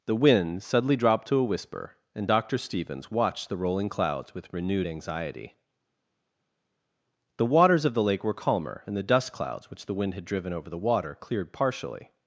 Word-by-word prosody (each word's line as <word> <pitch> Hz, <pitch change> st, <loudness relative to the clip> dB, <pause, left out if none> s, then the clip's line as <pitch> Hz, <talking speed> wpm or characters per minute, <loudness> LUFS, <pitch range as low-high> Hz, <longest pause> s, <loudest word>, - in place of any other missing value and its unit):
The 110 Hz, -, +1 dB
wind 100 Hz, -, +5 dB
suddenly 130 Hz, +4 st, +3 dB
dropped 115 Hz, -3 st, +3 dB
to 140 Hz, -, +2 dB
a 135 Hz, -, +4 dB
whisper 125 Hz, -, -5 dB, 0.2 s
and 105 Hz, -2 st, -5 dB
Doctor 110 Hz, +4 st, +2 dB
Stevens 85 Hz, -, -7 dB
watched -, -, 0 dB
the -, -, -4 dB
rolling 95 Hz, +3 st, -1 dB
clouds -, -, -3 dB
with -, -, -12 dB
renewed 90 Hz, +1 st, -2 dB
anxiety. 80 Hz, -3 st, -7 dB, 1.8 s
The 115 Hz, -, +2 dB
waters 165 Hz, +4 st, +7 dB
of 150 Hz, -, +2 dB
the 110 Hz, -3 st, +2 dB
lake 100 Hz, -1 st, +1 dB
were 105 Hz, -1 st, 0 dB
calmer -, -, -2 dB
and 100 Hz, -, -6 dB
the 100 Hz, -, -1 dB
dust 130 Hz, +5 st, +3 dB
clouds -, -, -7 dB
which -, -, -14 dB
the 100 Hz, -, -4 dB
wind 100 Hz, -2 st, -2 dB
had 100 Hz, -2 st, -10 dB
driven 90 Hz, -1 st, -4 dB
over 80 Hz, -3 st, -8 dB
the 85 Hz, -, -8 dB
water 115 Hz, +5 st, 0 dB
cleared -, -, -5 dB
partially. -, -, -3 dB
105 Hz, 185 wpm, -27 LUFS, 95-125 Hz, 1.8 s, waters